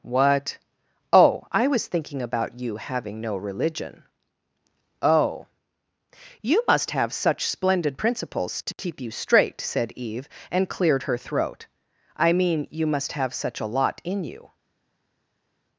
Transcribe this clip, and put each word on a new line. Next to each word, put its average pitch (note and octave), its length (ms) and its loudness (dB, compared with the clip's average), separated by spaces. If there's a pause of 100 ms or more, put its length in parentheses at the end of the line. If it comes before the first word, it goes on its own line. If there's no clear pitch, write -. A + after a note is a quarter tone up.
"What?" C#3 560 2 (560)
"Oh, E3+ 380 8
I A3+ 160 2
was C#4+ 200 0
thinking C#3+ 360 -4
about A#2+ 360 -2
you A#2 180 -4
having A2 440 -6
no A2 160 -2
religion." G2 680 -4 (960)
"Oh." C3+ 460 2 (960)
"You E4 260 2
must D3+ 220 2
have B2 240 0
such - 320 0
splendid F3 540 0
principles C#3+ 640 -4
to - 140 -10
keep - 260 -8
you A#2+ 100 -6
straight," - 480 2
said A#2+ 380 -4
Eve, A#2+ 320 -8 (200)
and F#3 200 0
cleared D3+ 340 2
her B2 140 -2
throat, A2 500 -4 (480)
"I E3+ 160 4
mean, F3 400 0
you D#3+ 160 -2
must D3 240 -2
have C3 220 -4
such - 260 -6
a B2+ 60 -4
lot A#2 400 -2
in F#3+ 180 -4
you." D#2+ 280 -12 (1300)